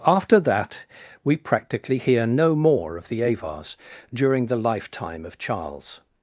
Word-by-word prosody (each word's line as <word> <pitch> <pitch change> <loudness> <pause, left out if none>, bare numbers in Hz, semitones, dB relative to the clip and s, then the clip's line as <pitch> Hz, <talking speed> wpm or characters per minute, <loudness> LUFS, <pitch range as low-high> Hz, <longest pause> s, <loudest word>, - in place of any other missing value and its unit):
After 190 +6 +6
that 170 - -1 0.4
we 145 +2 +2
practically 130 -3 -2
hear 125 -2 +2
no 155 +8 +3
more 155 - +2
of 85 - -14
the 115 0 -4
Avars 80 -11 -4 0.4
during 130 -1 +1
the 125 - -1
lifetime 100 -7 -4
of 85 - -15
Charles. 70 0 -7
120 Hz, 145 wpm, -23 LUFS, 95-145 Hz, 0.4 s, After